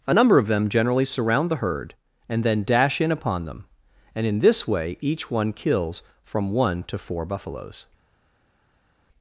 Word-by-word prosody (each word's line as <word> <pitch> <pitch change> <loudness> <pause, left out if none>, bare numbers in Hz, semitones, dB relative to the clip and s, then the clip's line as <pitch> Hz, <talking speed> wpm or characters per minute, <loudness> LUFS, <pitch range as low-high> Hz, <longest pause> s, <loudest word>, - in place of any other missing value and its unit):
A - - +3
number 235 -4 +7
of 110 -6 +3
them 105 -1 +1
generally 125 +4 +2
surround 135 +5 0
the 160 - 0
herd 80 - -5 0.3
and 115 0 -1
then 110 -3 +1
dash 125 - +3
in 160 0 +2
upon 95 - -2
them, 70 -6 -13 0.5
and 110 0 -1
in 105 -1 -1
this 230 - +4
way 85 +2 -2
each 150 0 -3
one 110 -2 -1
kills 85 -5 -2 0.2
from 100 -2 -4
one 105 -7 0
to 100 - -8
four 85 -4 -7
buffaloes. 100 +3 -10
110 Hz, 170 wpm, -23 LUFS, 95-135 Hz, 0.5 s, number